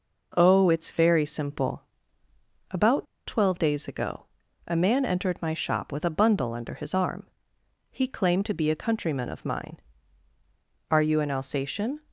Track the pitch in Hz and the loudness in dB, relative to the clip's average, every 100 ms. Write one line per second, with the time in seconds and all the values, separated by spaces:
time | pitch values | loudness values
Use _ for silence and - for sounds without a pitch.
0 | _ _ _ - 180 190 185 165 - - | _ _ _ 4 6 6 4 2 -2 2
1 | 165 170 147 - 143 143 135 139 _ _ | 4 4 0 -2 -4 -2 -4 -4 _ _
2 | _ _ _ _ _ _ _ 175 214 285 | _ _ _ _ _ _ _ 0 2 2
3 | - _ - - 196 180 156 147 - - | -4 _ -6 0 0 2 0 0 -4 -4
4 | 107 - _ _ _ _ - 165 185 262 | -6 -6 _ _ _ _ -4 0 2 2
5 | 269 180 190 175 160 160 - 110 - 151 | 0 0 -2 -2 -4 -4 -2 -4 -4 -4
6 | 170 160 226 196 120 117 117 131 - 185 | -2 2 2 2 0 -4 -8 -8 -4 -2
7 | 175 - - _ _ _ _ _ _ - | -2 -4 -12 _ _ _ _ _ _ -6
8 | 262 - 185 180 202 160 151 156 - 226 | -6 0 2 2 0 -2 0 0 -2 -2
9 | 170 135 123 78 139 - - - _ _ | -2 -2 -4 -6 -6 -6 -8 -14 _ _
10 | _ _ _ _ _ _ _ _ _ 156 | _ _ _ _ _ _ _ _ _ 2
11 | 156 151 147 135 135 143 139 - 220 302 | 2 0 0 -2 -2 -4 -4 -4 -4 -4
12 | _ | _